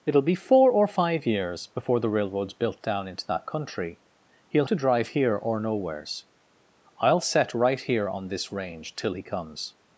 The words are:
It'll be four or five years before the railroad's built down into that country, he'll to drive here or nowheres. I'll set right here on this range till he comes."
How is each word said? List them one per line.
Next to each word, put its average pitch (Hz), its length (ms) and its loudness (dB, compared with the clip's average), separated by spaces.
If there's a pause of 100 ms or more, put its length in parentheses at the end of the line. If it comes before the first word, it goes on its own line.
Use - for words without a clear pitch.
It'll 143 160 6
be 165 140 2
four 262 360 6
or 208 160 4
five 170 380 0
years 92 420 0
before 120 320 -2
the 110 100 0
railroad's 101 440 0
built 110 280 -4
down 98 260 -4
into 92 200 -12
that 87 180 -2
country, 101 540 -6 (480)
he'll 147 200 2
to 226 80 0
drive 127 340 2
here 123 280 2
or 110 240 -2
nowheres. 92 640 -6 (760)
I'll 147 200 4
set - 340 0
right 123 240 2
here 107 300 -2
on 95 200 -8
this 95 220 -6
range 87 460 -8
till 107 160 -4
he 90 100 -8
comes." 80 520 -8 (220)